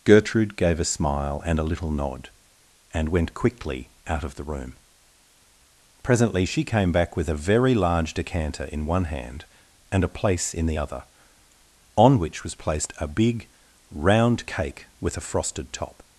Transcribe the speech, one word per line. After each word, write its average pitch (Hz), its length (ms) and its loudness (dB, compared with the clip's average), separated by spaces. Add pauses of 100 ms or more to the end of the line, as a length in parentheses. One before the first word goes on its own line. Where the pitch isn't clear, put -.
Gertrude 107 520 6
gave 85 240 2
a 85 60 0
smile 71 600 -2
and 82 140 0
a 78 40 0
little 80 280 -4
nod, 69 380 -6 (640)
and 80 160 -2
went 82 240 0
quickly 67 560 -4 (180)
out 76 160 -4
of 71 120 -10
the 73 80 -12
room. 67 340 -10 (1300)
Presently 107 420 2
she - 180 -4
came 101 280 2
back 85 240 0
with 82 140 -2
a 80 60 0
very 110 400 2
large 85 380 2
decanter 78 520 -4
in 76 200 -6
one 87 200 0
hand 67 400 -10 (460)
and 98 120 2
a 87 40 0
place - 460 -2
in 82 120 -2
the 80 140 -2
other, 71 260 -6 (920)
on 123 220 8
which 80 260 -4
was 85 100 -8
placed - 460 -4
a 76 80 -4
big, 110 400 0 (440)
round 107 540 2
cake - 420 -8 (120)
with 87 180 -4
a 82 40 -8
frosted - 500 -6
top. - 300 -12 (160)